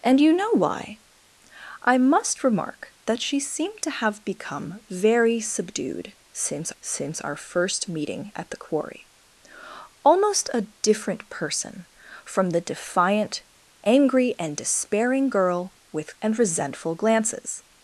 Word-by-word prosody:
And 255 +3 +6
you 310 +2 +8
know 400 +6 +1
why." - - 0 0.8
I 245 +1 +6
must 305 - +3
remark 250 -7 -1
that 225 +2 0
she 280 +4 0
seemed 325 +9 -4
to 320 - -1
have 215 -6 -2
become 195 -1 -8
very 230 +4 +3
subdued 210 - -5 0.2
since - - -3
since 150 +3 -5
our 145 - -6
first 180 +5 -1
meeting 165 +4 -7
at - - -10
the - - -7
quarry. - - -7 1.0
Almost 390 +8 +5
a 225 -4 -1 0.2
different 215 -1 +1
person 225 - -5 0.4
from 190 -2 0
the 170 0 +1
defiant, 190 +4 0 0.4
angry 255 +1 +5
and 160 -4 -5
despairing 255 - +1
girl 180 -3 0 0.2
with 155 -1 -8
and 220 +1 0
resentful 165 - 0
glances. 220 +4 0
220 Hz, 130 wpm, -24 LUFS, 185-260 Hz, 1.0 s, you